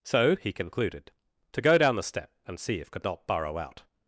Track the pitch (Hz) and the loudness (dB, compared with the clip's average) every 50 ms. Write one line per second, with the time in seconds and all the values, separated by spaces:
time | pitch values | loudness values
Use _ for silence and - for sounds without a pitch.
0 | _ - - 123 117 147 165 - - 104 - - 92 85 - - 117 92 - 73 | _ 0 2 4 4 4 2 2 -2 -6 -4 -4 -8 -6 -2 -2 -2 -2 -4 -8
1 | _ - _ _ _ _ _ _ _ _ - - - 151 165 165 151 135 120 101 | _ -20 _ _ _ _ _ _ _ _ -8 2 4 6 6 6 6 4 2 0
2 | 87 - - 101 - _ _ _ _ - 90 - - - 113 82 71 _ - - | -4 -4 -8 -8 -10 _ _ _ _ -12 -12 -10 -6 -6 -6 -6 -6 _ -14 -6
3 | - 101 90 - _ - 101 82 78 76 78 82 78 69 - - _ _ _ _ | -4 -4 -6 -4 _ -4 -2 -2 -2 -4 -6 -6 -8 -10 -14 -20 _ _ _ _
4 | _ | _